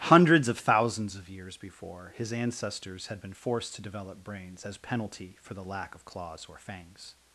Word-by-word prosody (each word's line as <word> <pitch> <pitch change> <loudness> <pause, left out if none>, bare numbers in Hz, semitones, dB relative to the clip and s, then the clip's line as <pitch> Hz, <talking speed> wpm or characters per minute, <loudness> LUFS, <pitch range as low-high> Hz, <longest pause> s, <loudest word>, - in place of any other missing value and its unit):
Hundreds 165 -5 +9
of 120 - -1
thousands 110 -2 +2
of 95 -2 -16
years 95 -1 -14
before, 90 -1 -16
his 115 -1 -6
ancestors 105 -6 -5
had 110 -4 -10
been 95 0 -14
forced 120 +3 -5
to - - -12
develop 100 -2 -12
brains 90 -2 -14
as 100 -1 -10
penalty 100 -4 -7
for - - -14
the 100 - -13
lack 95 +1 -9
of - - -23
claws - - -12
or - - -19
fangs. 95 -2 -16
100 Hz, 190 wpm, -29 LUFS, 95-115 Hz, -, Hundreds